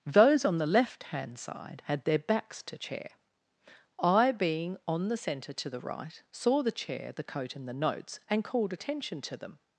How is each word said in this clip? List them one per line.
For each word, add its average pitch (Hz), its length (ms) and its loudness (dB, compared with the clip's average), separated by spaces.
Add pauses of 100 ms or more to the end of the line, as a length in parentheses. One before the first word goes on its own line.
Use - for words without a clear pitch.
Those 233 380 8
on 180 140 2
the 160 80 2
left 214 380 2
hand 135 360 -8
side - 460 -12
had 147 200 -2
their 156 140 4
backs - 440 -2
to - 140 -12
chair. - 360 -10 (880)
I, 214 300 6
being 175 460 -2 (100)
on 170 220 0
the 233 80 -2
centre 139 360 -6
to - 160 -8
the 123 100 -8
right, - 420 -8 (100)
saw 269 300 2
the 240 100 0
chair, 123 400 -8
the 151 120 -8
coat, 131 300 -6
and 131 140 -10
the 123 60 -8
notes, - 460 -2 (100)
and 214 140 0
called 208 300 -2
attention 277 480 -6
to 127 160 -10
them. - 220 -14 (180)